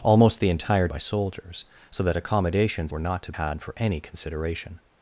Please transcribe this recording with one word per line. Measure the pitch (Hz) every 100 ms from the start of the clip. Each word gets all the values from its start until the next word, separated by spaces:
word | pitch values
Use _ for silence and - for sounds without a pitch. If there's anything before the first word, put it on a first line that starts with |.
Almost | 117 110 113 -
the | 98
entire | 82 - 101 87
by | -
soldiers, | - 104 98 - - 90 - - -
so | -
that | 90 85
accommodations | - 104 87 95 107 - 80
were | 76
not | 85 90
to | -
had | - 76 78
for | - -
any | 113 78
consideration. | - - 78 78 80 85 - 87 _ _